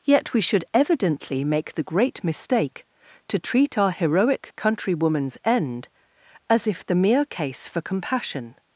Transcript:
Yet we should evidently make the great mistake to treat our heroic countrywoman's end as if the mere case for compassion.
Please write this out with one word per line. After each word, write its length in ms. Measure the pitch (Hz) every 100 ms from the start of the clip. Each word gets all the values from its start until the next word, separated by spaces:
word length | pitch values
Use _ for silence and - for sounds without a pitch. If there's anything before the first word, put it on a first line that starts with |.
Yet 300 | - 285 -
we 80 | 233
should 240 | - 185 -
evidently 680 | 240 285 339 180 147 - 135
make 300 | 143 151 -
the 100 | -
great 400 | - 170 254 -
mistake 640 | 170 156 - 240 143 - _ _ - - -
to 100 | 185
treat 380 | - 247 285 -
our 140 | 196
heroic 640 | 180 165 170 240 269 - -
countrywoman's 800 | 214 220 - 165 160 156 135 -
end 440 | - 240 143 120 - _ _ _ _ - _
as 180 | 226 220
if 180 | 180
the 100 | -
mere 280 | 180 190 254
case 440 | 294 - 143 127 -
for 140 | 175
compassion. 760 | - 190 175 254 - 139 117 123 _